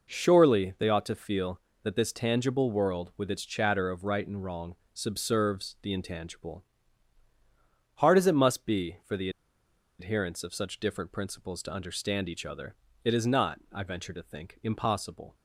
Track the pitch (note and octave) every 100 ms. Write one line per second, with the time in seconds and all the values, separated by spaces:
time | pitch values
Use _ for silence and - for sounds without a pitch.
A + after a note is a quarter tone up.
0 | _ - - F3 D#3 G#2+ F#2 - A2 G#2
1 | - G#2+ - G2 F2+ F2+ _ _ A2 G2
2 | A2 - A#2 A#2+ B2+ B2+ C3 G#2 G2 F2+
3 | F2 - G2 G2 - - G#2+ G2+ F#2 F2+
4 | G2+ G2+ G2 G2+ F#2+ F2 E2+ - _ -
5 | A#2 G2 - A2+ G#2 G2 - - G2+ F#2+
6 | - E2+ E2 - E2+ D#2+ _ _ _ _
7 | _ _ _ _ _ _ _ _ _ -
8 | D3 F#3 F#3 D3+ C3 - - G#2 E2+ -
9 | _ G2+ F#2 - _ _ _ _ _ -
10 | F2+ G#2+ F2+ E2 F2 - F#2+ - G#2+ -
11 | E2 - F#2+ - - F2+ - F#2+ F2 -
12 | - G2+ F2+ E2 D2+ D2 - - _ _
13 | A#2 A#2 A#2 C3 F2+ - _ G2+ F#2 F2
14 | - E2+ - D2 E2+ - A2 G#2+ A2 G#2
15 | - E2 - _